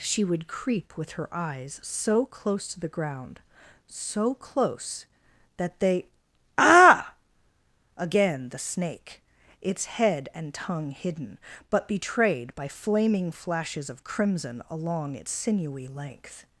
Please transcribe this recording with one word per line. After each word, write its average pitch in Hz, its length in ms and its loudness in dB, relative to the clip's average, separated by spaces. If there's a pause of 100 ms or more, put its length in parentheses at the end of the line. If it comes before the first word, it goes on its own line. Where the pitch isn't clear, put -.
She - 200 0
would 170 240 0
creep - 500 -4
with 156 140 -8
her - 200 -8
eyes 143 520 -8
so 226 420 0
close - 440 -4
to - 100 -12
the 170 80 -6
ground, 143 520 -6 (480)
so - 460 -2
close - 720 -4 (520)
that 175 220 -4
they, 185 260 2 (520)
Ah! 349 560 10 (840)
again 170 540 0
the 131 80 -12
snake, - 640 -8 (400)
its - 240 -4
head 170 480 0
and 156 220 -10
tongue 156 340 -4
hidden, 139 480 -8 (320)
but - 180 2
betrayed 185 680 0
by 143 120 -8
flaming 208 640 0
flashes 156 600 -6
of 123 120 -16
crimson 156 680 -2
along 160 440 -4
its - 160 -10
sinewy 151 560 -4
length. 135 600 -14 (140)